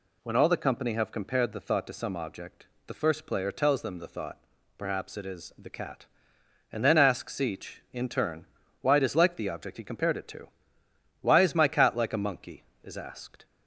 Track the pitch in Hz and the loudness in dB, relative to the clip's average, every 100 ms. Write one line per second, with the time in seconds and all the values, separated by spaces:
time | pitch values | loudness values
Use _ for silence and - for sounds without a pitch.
0 | _ _ 120 117 151 - 143 120 123 110 | _ _ 0 4 4 4 2 0 -2 0
1 | 110 113 95 127 120 98 - 104 - - | -2 -2 -2 0 0 -2 0 0 0 -6
2 | 107 90 80 - 87 _ - _ - - | -4 -4 -6 -8 -14 _ -20 _ -14 -2
3 | 156 151 - 104 95 - 147 135 107 90 | 0 0 -2 -2 -2 2 2 2 -2 -8
4 | 85 - 76 - _ _ _ - 101 95 | -8 -6 -8 -8 _ _ _ -8 -4 -4
5 | - 107 95 90 - - 98 - 87 - | -4 -8 -8 -10 -14 -16 -16 -10 -10 -12
6 | - _ _ _ _ _ _ 107 127 165 | -20 _ _ _ _ _ _ 0 4 6
7 | 139 127 - - 131 95 - - _ 123 | 6 4 -6 -2 -2 -2 -10 -18 _ -6
8 | 123 - 98 80 98 _ _ _ 131 143 | -4 -2 -2 -4 -14 _ _ _ 2 4
9 | 131 151 170 - 101 85 98 - 104 120 | 4 4 2 2 -4 -4 -8 -10 -10 -4
10 | 165 104 - - - _ _ _ _ _ | -2 -2 -8 -16 -16 _ _ _ _ _
11 | _ _ 117 156 185 160 147 - 127 113 | _ _ 4 6 6 4 2 4 4 4
12 | 113 107 101 87 - 78 _ _ - 95 | -2 0 -4 -6 -14 -16 _ _ -12 -10
13 | 73 - - - - _ | -10 -14 -18 -20 -20 _